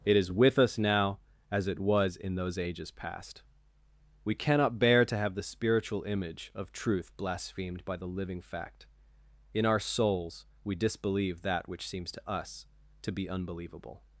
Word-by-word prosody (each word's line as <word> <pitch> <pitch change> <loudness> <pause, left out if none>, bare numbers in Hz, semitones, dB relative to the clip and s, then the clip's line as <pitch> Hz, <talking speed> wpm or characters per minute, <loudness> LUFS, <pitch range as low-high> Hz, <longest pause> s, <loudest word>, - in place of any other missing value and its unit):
It 105 0 +6
is 95 -2 +3
with 125 +9 +7
us 125 -3 +6
now 105 -2 +3 0.3
as 100 -1 0
it 95 - -2
was 100 -2 +3
in 95 -1 -6
those 90 0 -3
ages 90 -2 -5
past - - -10 0.8
we 105 0 -1
cannot 145 -5 +3
bear 120 +1 +8
to 115 0 -1
have 105 -2 -1
the 100 - -4
spiritual 115 -1 0
image 95 -5 -5
of - - -9
truth - - -2
blasphemed 90 -1 -5
by 95 -1 -4
the 90 - -10
living 90 0 -6
fact. - - -10 0.7
In 110 +1 +1
our 110 -1 +5
souls 100 -5 0 0.2
we 100 -1 -3
disbelieve 100 -3 -1
that - - -1
which - - -7
seems 90 -3 -6
to - - -13
us - - -6 0.3
to - - -4
be 95 -1 -4
unbelievable. 85 -2 -9
100 Hz, 170 wpm, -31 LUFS, 90-110 Hz, 0.8 s, bear